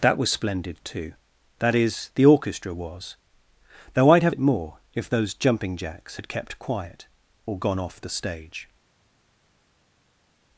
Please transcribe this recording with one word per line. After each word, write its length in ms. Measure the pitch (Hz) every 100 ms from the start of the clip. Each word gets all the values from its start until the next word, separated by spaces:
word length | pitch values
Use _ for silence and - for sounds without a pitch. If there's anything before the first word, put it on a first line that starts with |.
"That 160 | 127 123
was 140 | 120
splendid 520 | - 107 95 87 80
too; 300 | - 98 80 - _ _ _ _
that 160 | 117
is, 340 | 117 113 - -
the 100 | -
orchestra 480 | 135 147 107 - 98
was, 440 | 85 85 90 - - _ _ _ _ _ - -
though 160 | - 135
I'd 140 | 170
have 120 | 170
it 80 | -
more 400 | 135 110 78 - _
if 160 | - -
those 240 | 120 104
jumping 420 | - 135 113 95 90
jacks 400 | 85 82 -
had 140 | - -
kept 320 | - - -
quiet 480 | - 110 87 - - _ _ _
or 140 | - 95
gone 220 | 104 95
off 200 | 87 -
the 100 | 90
stage." 600 | - 101 82 80 - - _ _ _ _ _ _ _ _ _ _ _ _ _ _ _ _ _ _